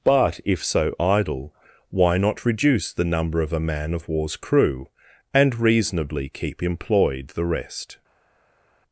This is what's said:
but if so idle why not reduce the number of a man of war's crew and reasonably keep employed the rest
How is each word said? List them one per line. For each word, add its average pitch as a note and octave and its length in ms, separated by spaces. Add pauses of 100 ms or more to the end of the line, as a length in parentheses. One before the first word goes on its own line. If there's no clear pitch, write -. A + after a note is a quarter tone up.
but C3 420
if F#2+ 180
so D#2 360
idle E2 540 (360)
why F2+ 280
not G2+ 280
reduce A#2+ 480
the F2+ 120
number E2 360
of D#2 120
a D#2+ 60
man D#2 340
of E2 140
war's D#2 280
crew D2+ 540 (440)
and C#3 220
reasonably F2+ 760
keep - 320
employed E2 680
the E2+ 160
rest - 540 (920)